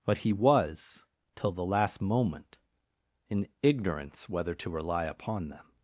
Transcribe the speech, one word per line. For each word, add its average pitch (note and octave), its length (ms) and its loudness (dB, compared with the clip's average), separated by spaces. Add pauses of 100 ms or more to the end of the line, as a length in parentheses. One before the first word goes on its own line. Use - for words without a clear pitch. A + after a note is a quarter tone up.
But G#2 140 2
he G#2+ 140 2
was, G2+ 720 2 (300)
till G#2 160 0
the F2 140 -4
last G2+ 360 2
moment, G2 560 0 (720)
in G2+ 200 -2 (140)
ignorance F#2+ 640 0
whether E2+ 280 -2
to - 140 -8
rely E2 360 -2
upon E2+ 440 -6
them. - 240 -16 (120)